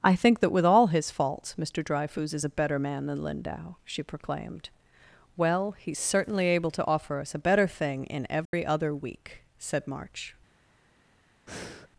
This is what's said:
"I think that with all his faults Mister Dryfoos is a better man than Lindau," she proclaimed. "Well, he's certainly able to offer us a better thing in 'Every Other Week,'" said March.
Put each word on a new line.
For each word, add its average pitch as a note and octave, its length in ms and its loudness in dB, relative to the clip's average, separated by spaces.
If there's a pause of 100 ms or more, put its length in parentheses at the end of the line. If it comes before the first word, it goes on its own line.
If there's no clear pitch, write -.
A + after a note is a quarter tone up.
"I F#3 120 6
think A#3 240 6
that F#3 120 4
with F3+ 140 4
all G#3 220 8
his D#3+ 240 0
faults - 460 -2
Mister D#3+ 260 -4
Dryfoos D3+ 500 -4
is D3 120 -4
a D3+ 60 -2
better D3 280 0
man C#3+ 260 -2
than C#3+ 180 -4
Lindau," D#3 520 -8 (100)
she - 180 -8
proclaimed. - 680 -10 (680)
"Well, F3+ 360 2
he's - 260 -10
certainly G3 480 0
able E3+ 240 2
to - 160 -2
offer D#3 320 -2
us C#3 160 -8
a D3+ 120 -4
better G3 220 4
thing C#3 380 -4
in C3+ 240 -6
'Every E3 340 -2
Other D#3 320 0
Week,'" - 460 -12 (160)
said - 280 -4
March. - 500 -10 (1600)